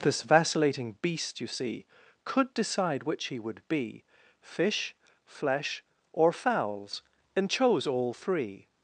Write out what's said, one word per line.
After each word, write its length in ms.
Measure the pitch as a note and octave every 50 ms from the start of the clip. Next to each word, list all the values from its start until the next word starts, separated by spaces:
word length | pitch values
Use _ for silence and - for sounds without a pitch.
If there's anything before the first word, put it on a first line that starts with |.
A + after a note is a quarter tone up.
This 220 | - D3+ C3 - -
vacillating 720 | - D#3 D#3+ E3 - - E3 D3+ C#3+ C3 C#3+ B2 A2+ G2+ _ -
beast, 360 | F3 E3+ D3+ - - - -
you 60 | B2
see, 400 | A2+ - - C3+ A#2 G#2+ - - _ _ - - - _ _ _
Could 280 | - - C4 C4+ B3+ _
decide 480 | - G#3+ - - - F#3+ E3+ C#3+ B2 A#2
which 220 | D3 - - -
he 120 | - C#3+
would 240 | A#2+ G#2+ A2+ G#2+ - _ _
be 340 | D#3+ D3+ A#2+ G#2+ A2 A2 _ _ _ _ _ _ _ _
Fish, 540 | _ - - - E3 G#3 G#3 - - - - _ _ _ _ _ _
flesh 560 | _ - - - C#3+ C3 C#3+ D3 - - - _ _ _ _ _ _
or 200 | - - D#3+ E3+
fowls 720 | E3 - - B3+ - F3 A#2+ G#2 G#2 G2+ G2+ G2+ - - _ _ _ _ _ _ _
and 140 | - F#3+ F#3+
chose 360 | - - C4 B3 G#3 C#3+ -
all 280 | D#3 C3 B2 B2 B2
three. 540 | A2+ - - - F#3 E3 B2 G2+ G2 F#2+ - _ _ _